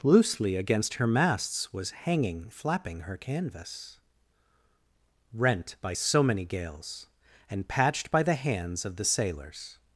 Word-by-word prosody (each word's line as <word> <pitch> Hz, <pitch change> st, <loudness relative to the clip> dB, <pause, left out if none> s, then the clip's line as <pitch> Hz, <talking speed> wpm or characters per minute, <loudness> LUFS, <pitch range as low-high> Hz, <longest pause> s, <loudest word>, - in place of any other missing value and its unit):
Loosely 140 Hz, -, +6 dB
against 105 Hz, +4 st, 0 dB
her 120 Hz, -3 st, +1 dB
masts 115 Hz, +3 st, +2 dB
was 95 Hz, -1 st, -6 dB
hanging 115 Hz, -, -2 dB
flapping 150 Hz, -, -4 dB
her 95 Hz, +1 st, -9 dB
canvas, 145 Hz, -, -8 dB, 1.3 s
Rent 115 Hz, -6 st, +1 dB
by -, -, -5 dB
so 150 Hz, -1 st, +4 dB
many 105 Hz, -9 st, +1 dB
gales, 85 Hz, -4 st, -8 dB, 0.4 s
and 95 Hz, -1 st, -6 dB
patched 140 Hz, +7 st, +2 dB
by 160 Hz, 0 st, +4 dB
the 175 Hz, 0 st, +3 dB
hands 95 Hz, -, -3 dB
of 95 Hz, -3 st, -7 dB
the 105 Hz, -, -6 dB
sailors. 80 Hz, -9 st, -1 dB
110 Hz, 135 wpm, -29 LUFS, 90-145 Hz, 1.3 s, Loosely